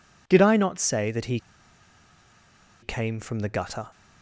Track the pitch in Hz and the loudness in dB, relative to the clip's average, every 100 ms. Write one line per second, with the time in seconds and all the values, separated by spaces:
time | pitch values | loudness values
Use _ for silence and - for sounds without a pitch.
0 | _ _ _ 180 202 220 196 - - 117 | _ _ _ 6 6 4 0 -2 -4 -2
1 | 104 117 117 120 _ _ _ _ _ _ | -2 -4 -4 -6 _ _ _ _ _ _
2 | _ _ _ _ _ _ _ _ - - | _ _ _ _ _ _ _ _ -10 -6
3 | 113 110 - 113 104 101 90 - 107 _ | -6 -6 -8 -6 -4 -4 -6 -10 -12 _
4 | _ _ | _ _